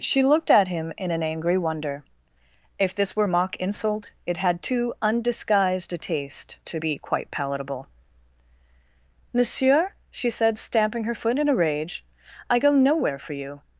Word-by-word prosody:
She 270 -1 +4
looked 300 +4 +3
at 200 -3 +7
him 165 -2 -4
in 185 -3 -4
an 165 0 -1
angry 160 +3 0
wonder. 155 -4 -4 0.8
If 190 -1 +1
this 200 -2 0
were 210 -1 +2
mock 180 0 0
insult, 210 +2 -1 0.2
it 175 0 -2
had 180 -2 0
too 240 -1 -1
undisguised 210 -5 +1
a 175 - -3
taste 145 -4 -3
to 160 - -2
be 155 -2 -2
quite - - -4
palatable. 140 -1 -5 1.4
"Monsieur," 265 - +4 0.2
she 245 - -1
said, 225 -2 +2
stamping 220 +1 +1
her 235 +2 -2
foot 230 +4 -1
in 295 0 +1
a 280 - +3
rage, 155 -1 -1 0.5
"I 245 - +5
go 290 +3 +4
nowhere 275 - +3
for 150 - -10
you. 140 0 -8
190 Hz, 160 wpm, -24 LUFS, 160-235 Hz, 1.4 s, at